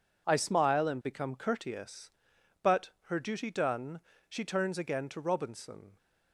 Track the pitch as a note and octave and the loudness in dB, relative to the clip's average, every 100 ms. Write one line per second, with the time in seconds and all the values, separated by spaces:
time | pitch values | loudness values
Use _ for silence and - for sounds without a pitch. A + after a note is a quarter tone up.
0 | _ _ - D#3 - F3+ C#3+ C#3+ D#3+ C3+ | _ _ 2 2 4 4 6 4 2 -2
1 | C3+ - C#3 C3 - A3+ C3 G2+ G2+ - | -6 -4 -6 -2 -2 -2 -4 -6 -8 -14
2 | - _ _ _ _ _ F#3+ F#3 - _ | -18 _ _ _ _ _ 4 4 0 _
3 | - E3+ F3 G#3+ A3+ F#3 D3 A#2+ C3 E3 | -6 -4 -2 -4 -4 0 0 0 -4 -10
4 | _ _ _ - G#3 F#3+ F#3+ F3 D#3+ C3+ | _ _ _ -8 -2 0 0 -2 -2 -4
5 | C#3 D#3+ D#3 F3+ C3+ A2+ - G#2 G#2 G2+ | -4 -4 0 0 -2 -8 -14 -16 -18 _
6 | _ _ _ | _ _ _